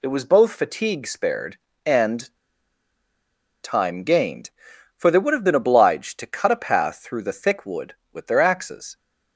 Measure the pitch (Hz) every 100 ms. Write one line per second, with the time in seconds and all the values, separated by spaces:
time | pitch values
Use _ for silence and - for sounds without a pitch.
0 | 135 135 123 190 226 - 147 - 220 170
1 | - - 87 58 67 - _ _ - 131
2 | 110 117 127 _ _ _ _ _ _ _
3 | _ _ _ _ _ _ - 113 90 90
4 | 95 165 101 60 - _ - - _ _
5 | 175 170 277 294 185 147 123 123 98 78
6 | - - - - 208 233 - 98 78 -
7 | - 120 98 - 196 196 101 85 69 -
8 | _ - - 120 175 185 - - - -
9 | _ _ _